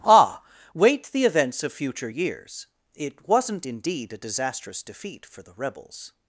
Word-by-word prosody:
Ah, 220 0 +9 0.3
wait 275 +2 +4
the 265 -2 +2
events 150 - +3
of 150 - -4
future 130 -4 -6
years!" 110 - -6 0.3
It 145 -2 -9
wasn't 215 - +2
indeed 125 0 -6
a 110 - -11
disastrous 115 +5 -5
defeat - - -13
for - - -19
the - - -25
rebels. - - -9
145 Hz, 155 wpm, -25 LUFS, -, 0.3 s, Ah